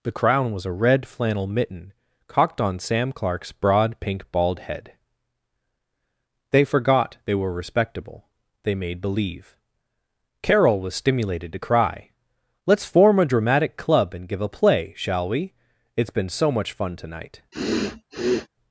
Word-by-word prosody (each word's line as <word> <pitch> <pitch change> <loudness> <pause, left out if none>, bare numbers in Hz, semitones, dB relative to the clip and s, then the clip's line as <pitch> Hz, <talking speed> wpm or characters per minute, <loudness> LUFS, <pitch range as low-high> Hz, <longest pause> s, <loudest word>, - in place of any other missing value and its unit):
The - - -4
crown 130 -2 +2
was 95 -3 -7
a 95 - -4
red 125 +8 +3
flannel 110 -5 -3
mitten 100 -4 -4 0.3
cocked - - +2
on 95 -2 -1
Sam 115 +6 -1
Clark's 90 -8 -5
broad 105 +3 +2
pink 95 -2 -7
bald 90 0 0
head. - - -10 1.6
They 140 +1 +7
forgot 135 -2 +2
they 105 -2 0
were 95 -2 -2
respectable. 90 -1 -5 0.4
They 105 -2 -1
made 90 -1 -6
believe. 100 -3 -4 0.9
Carol 100 - +5
was 95 0 -7
stimulated 95 -11 -1
to 95 - -9
cry: 120 0 0 0.5
"Let's 200 +3 +4
form 195 +3 +7
a 180 - +5
dramatic 130 +4 +2
club 105 - +2
and 90 +1 -12
give 100 0 -6
a 105 - -2
play! 100 - +2
Shall 90 -2 -2
we? 180 - -3 0.4
It's 120 -1 0
been 100 -6 -3
so 155 - +1
much 110 -7 -2
fun 90 -4 -6
tonight!" 80 -2 -14
100 Hz, 145 wpm, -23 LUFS, 90-125 Hz, 1.6 s, They